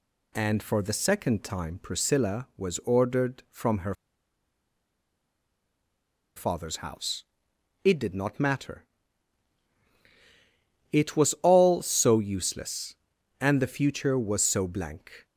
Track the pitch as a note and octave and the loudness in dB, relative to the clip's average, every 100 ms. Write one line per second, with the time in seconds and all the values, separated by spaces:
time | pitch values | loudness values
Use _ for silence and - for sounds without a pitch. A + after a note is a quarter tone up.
0 | _ _ _ A2 G#2+ G#2+ - G#2+ G2 - | _ _ _ -4 0 -2 0 -2 -2 -2
1 | - G3+ - G#2+ - F#2 E2 F#2 - F#2 | 0 0 0 -2 -4 -6 -6 -10 -8 -6
2 | - C#3+ G#2 G#2+ C3+ - F#2+ F2 - B2 | 0 0 0 -4 -10 -10 -8 -6 0 2
3 | B2+ B2+ B2+ B2+ _ - A#2+ G#2+ F#2 G2+ | 4 0 -2 -4 _ -4 -2 -2 -4 -8
4 | _ _ _ _ _ _ _ _ _ _ | _ _ _ _ _ _ _ _ _ _
5 | _ _ _ _ _ _ _ _ _ _ | _ _ _ _ _ _ _ _ _ _
6 | _ _ _ - - E2+ D#2+ - D#2 - | _ _ _ -6 -4 -4 -8 -10 -12 -10
7 | - - _ _ _ _ _ _ G3 E3 | -10 -10 _ _ _ _ _ _ 2 2
8 | B2 F#2+ G2+ - C#3+ C3+ - - _ _ | -2 -4 -6 -2 -2 -2 -8 -18 _ _
9 | _ _ _ _ _ _ _ _ _ _ | _ _ _ _ _ _ _ _ _ _
10 | _ _ - _ _ _ _ _ _ D3+ | _ _ -20 _ _ _ _ _ _ 0
11 | D3+ - C#3+ - F3 F#3 F3+ F3 - - | 2 2 2 4 6 8 8 4 -2 2
12 | C3 A2+ G2+ G2 - - - - - - | 4 4 2 -4 -4 -6 -10 -10 -12 -16
13 | _ _ _ _ C#3 C#3 B2+ - C#3+ - | _ _ _ _ 0 2 0 0 -2 0
14 | C#3 C3 G2+ G#2 - G#2 F#2 F#2+ E2 D#2+ | -2 0 -2 0 0 0 -2 -4 -8 -10
15 | - - _ | -18 -20 _